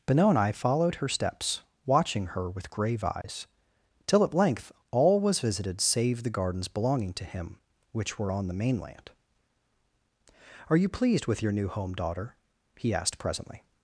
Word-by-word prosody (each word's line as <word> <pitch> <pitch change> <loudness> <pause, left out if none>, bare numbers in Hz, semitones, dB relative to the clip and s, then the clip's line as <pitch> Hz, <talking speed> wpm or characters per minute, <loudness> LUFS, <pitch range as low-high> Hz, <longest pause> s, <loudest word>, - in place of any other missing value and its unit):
Benoni 140 - +5
followed 150 +11 +1
her 140 - -4
steps, - - -1 0.2
watching 100 -3 +3
her 90 0 -5
with 90 0 -11
grave 110 +1 -2
eyes, - - -5 0.6
till 200 +1 +7
at 170 - 0
length 190 +2 +2 0.2
all 175 +11 +6
was 200 -2 +3
visited 100 -5 -3
save 120 +4 +3
the 125 - -2
gardens 95 -3 -3
belonging 105 0 -1
to 100 - -7
him 90 -2 -10 0.3
which 110 -2 -4
were 100 -4 -2
on 95 0 -3
the 90 - -6
mainland. 120 +5 -3 1.6
"Are 160 - +6
you 195 +3 +3
pleased 225 - +1
with 115 -3 -1
your 105 -2 0
new 100 -1 -1
home, 95 -1 -6
daughter?" 85 -1 -6 0.4
he - - -1
asked - - 0
presently. - - -6
110 Hz, 160 wpm, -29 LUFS, 95-140 Hz, 1.6 s, till